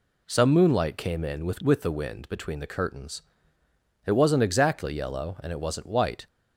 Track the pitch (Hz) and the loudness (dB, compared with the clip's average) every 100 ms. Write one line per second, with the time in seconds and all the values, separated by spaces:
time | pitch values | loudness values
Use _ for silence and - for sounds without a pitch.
0 | _ _ _ - 127 156 180 107 80 - | _ _ _ 4 6 6 6 4 0 -2
1 | 92 85 76 73 85 92 135 147 85 76 | -6 -4 -4 -4 -4 -2 2 2 0 -4
2 | 67 52 - - - 76 71 - 90 69 | -6 -10 -10 -10 -8 -8 -8 -4 -4 -6
3 | 67 - _ _ _ _ _ _ _ _ | -14 -14 _ _ _ _ _ _ _ _
4 | - 107 151 147 107 90 147 - 73 73 | 0 4 4 4 2 2 2 0 -6 -6
5 | 65 67 80 92 80 80 78 - - 113 | -6 -6 -8 -8 -10 -6 -6 -8 -4 0
6 | 90 - - _ _ | 0 -4 -18 _ _